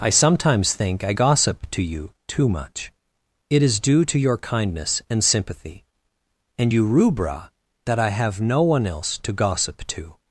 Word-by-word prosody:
I 110 - +2
sometimes 145 - +4
think 95 -3 -4
I 100 +1 -1
gossip 125 +7 +2
to 95 - -3
you 80 -3 -9 0.2
too 140 - +1
much. 80 - -6 0.6
It 145 0 +3
is 120 -8 +2
due 145 +7 +4
to 150 - -1
your 135 -4 +1
kindness 100 -11 -3
and 115 -2 -1
sympathy, 100 -2 0 0.7
and 120 -1 0
you 115 -1 +2
rubra 110 - +1 0.4
that 120 -1 -1
I 110 -2 +1
have 105 -1 -3
no 120 +8 0
one 155 -8 +2
else 85 -6 -4
to - - -7
gossip - - -2
to." 80 0 -10
110 Hz, 170 wpm, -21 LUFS, 95-135 Hz, 0.7 s, sometimes